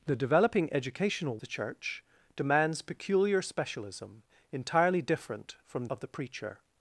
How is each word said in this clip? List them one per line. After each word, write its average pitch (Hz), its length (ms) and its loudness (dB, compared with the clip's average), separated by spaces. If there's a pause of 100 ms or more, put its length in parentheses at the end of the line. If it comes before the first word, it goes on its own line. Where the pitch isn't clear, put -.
The 143 80 2
developing 156 580 4
educational 143 680 -2
the - 60 -12
church - 560 -6 (320)
demands 151 460 4
peculiar 196 600 2
specialism 107 800 -8 (300)
entirely 170 500 2
different 120 540 -4 (100)
from 123 240 -6
of 131 80 -4
the - 80 -8
preacher. 113 540 -10 (200)